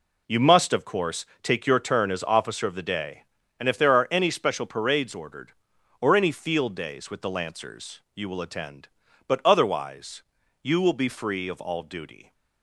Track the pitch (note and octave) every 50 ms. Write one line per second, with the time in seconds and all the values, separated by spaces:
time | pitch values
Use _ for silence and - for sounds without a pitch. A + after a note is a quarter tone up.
0 | _ _ _ _ _ - A2+ A#2 B2+ D3+ F3 F3+ - - B2 G2 - - - F#2+
1 | F2 E2+ E2 - - _ _ _ - - B2 A#2 - C#3 C3 B2 - - C3 A#2+
2 | G#2 F#2+ F#2 F2+ - - A2 A2+ - A#2 G#2 - - G2+ F2 F#2 F2 G2 F#2 E2
3 | D2+ D2 C#2 - _ _ _ _ _ _ _ _ A#2+ B2+ A#2+ - D#3 C#3+ C3 B2
4 | B2+ - E3 F3+ F#3 E3+ C#3+ - - D3+ - - B2 - - A2+ G#2+ B2 C#3+ D3+
5 | C3+ G#2+ - F2+ D#2 D2 D2 C#2+ B1+ - _ _ _ _ _ _ _ _ _ _
6 | - D3 F#3 G#3 G3 E3+ C#3 - - D#3+ E3 D3+ C3 A#2 F#2+ F2+ E2+ D2+ C#2+ C2
7 | - - G2+ F#2+ - G2 F#2 F2+ E2+ D#2+ D#2+ - - B1+ G#1+ A1 - - - -
8 | _ _ _ G#2 G#2 F#2+ F#2 F2+ F2 E2 - F#2 D#2+ D2 C#2+ C#2+ - _ _ _
9 | _ _ _ _ _ - C3+ - _ E3 G#3 F3+ C3+ G2+ F2 D2+ C#2+ C#2 C2+ C#2
10 | - - - - _ _ _ _ _ _ _ _ _ B2+ D#3+ F3 F#3 F3+ D#3 A#2
11 | C3 B2 - - - G#2+ G2 F#2 F#2 F2+ F2 - - F2 F2 E2+ E2 D2+ F#2+ E2+
12 | D2+ - A#1+ G1+ - _ _ _ _ _ _ _